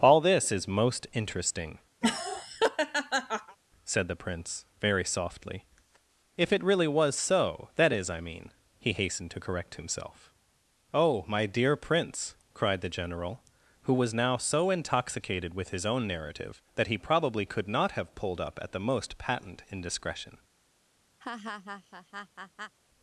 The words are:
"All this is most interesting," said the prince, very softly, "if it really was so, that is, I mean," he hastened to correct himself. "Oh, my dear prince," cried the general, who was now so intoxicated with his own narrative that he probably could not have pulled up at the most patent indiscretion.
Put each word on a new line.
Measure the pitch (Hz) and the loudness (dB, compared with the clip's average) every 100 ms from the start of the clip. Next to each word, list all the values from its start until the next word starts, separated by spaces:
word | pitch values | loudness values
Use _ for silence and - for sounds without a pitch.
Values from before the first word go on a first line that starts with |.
"All | 131 156 | 10 10
this | 160 180 - | 8 6 4
is | 101 92 | 0 2
most | 98 123 - - | 4 4 2 -4
interesting," | 120 104 92 - - 80 - _ _ 226 - 370 392 - - 453 - 294 294 277 262 254 220 - - _ _ | -4 -2 -2 -2 -2 -8 -10 _ _ -2 0 -8 -10 -12 0 0 2 -2 -2 0 -2 -2 -8 -8 -20 _ _
said | - - 90 | -2 0 0
the | |
prince, | 85 - 85 - - - _ | -4 -6 -6 -8 -12 -14 _
very | 104 98 | 2 2
softly, | 87 - 85 - - 92 _ _ _ _ _ _ _ | 2 -2 -4 -6 -12 -12 _ _ _ _ _ _ _
"if | - 175 | -2 2
it | 196 | 2
really | 180 196 160 | 4 4 4
was | 147 151 | 4 2
so, | - - 190 107 76 - | 2 2 2 2 -2 -8
that | - 165 | 2 4
is, | 113 90 | 4 -2
I | 82 | -6
mean," | 85 82 - _ _ _ | -8 -10 -16 _ _ _
he | 120 | -2
hastened | 101 92 - 87 | 0 0 -2 -8
to | - | -8
correct | - 90 - | -4 -4 -6
himself. | - 80 - - - - _ _ _ _ _ _ | -12 -8 -8 -8 -16 -20 _ _ _ _ _ _
"Oh, | 139 165 113 90 | 2 2 2 0
my | 104 | 0
dear | 107 107 127 147 | 2 2 2 2
prince," | - 165 131 - - - _ | 2 0 0 -6 -10 -12 _
cried | - 110 95 | -2 0 2
the | 90 | -2
general, | 90 87 85 87 117 _ _ _ _ | -4 -4 -4 -6 -8 _ _ _ _
who | - | 0
was | 127 120 | 2 2
now | 113 123 127 | 2 2 0
so | - 147 185 | 0 2 2
intoxicated | 185 143 123 - - - 92 87 | 0 0 0 0 -8 -4 -4 -2
with | 90 92 | -6 -6
his | 92 | -2
own | 101 127 107 | 0 0 0
narrative | 85 76 - - - _ | -4 -6 -8 -10 -12 _
that | - 104 | -4 -2
he | 107 | -2
probably | - 160 147 110 | 2 2 2 -2
could | 101 - 101 | -2 -4 -2
not | 120 190 | 0 0
have | - 90 | -2 -8
pulled | - 101 87 | -6 -6 -4
up | 76 - | -6 -8
at | - | -8
the | 95 | -4
most | 107 127 - - | -2 -2 -4 -8
patent | - 123 98 87 - | -4 -4 -6 -18 -12
indiscretion. | 98 87 - 87 80 - - _ _ _ _ _ _ _ _ 254 233 214 208 190 202 _ 185 185 202 196 - 190 - 214 _ _ _ | -8 -6 -6 -6 -8 -12 -18 _ _ _ _ _ _ _ _ -10 -10 -10 -12 -12 -16 _ -20 -16 -16 -16 -18 -18 -16 -18 _ _ _